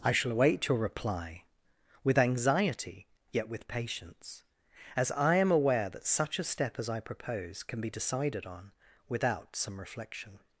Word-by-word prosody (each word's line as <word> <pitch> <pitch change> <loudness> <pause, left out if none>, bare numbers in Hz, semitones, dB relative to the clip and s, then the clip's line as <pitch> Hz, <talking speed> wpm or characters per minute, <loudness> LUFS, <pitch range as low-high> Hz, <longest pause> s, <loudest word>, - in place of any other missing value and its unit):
"I - - +4
shall 125 - +3
await 130 +7 +4
your 135 -4 +3
reply 90 -6 -5 0.6
with 135 0 +3
anxiety 135 +8 +2 0.2
yet 110 - -1
with 115 -1 -10
patience, 120 -1 -7 0.5
as 125 0 +2
I 150 +5 +4
am 190 0 +5
aware 135 - +4
that - - -15
such 155 +3 +4
a - - -1
step 145 -7 -1
as 115 0 -4
I 115 0 -3
propose - - -8
can 120 - -8
be 110 0 -4
decided 140 +5 -1
on 95 +2 -14 0.4
without - - -2
some 100 -1 -2
reflection. 105 0 -11
120 Hz, 160 wpm, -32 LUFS, 110-140 Hz, 0.6 s, am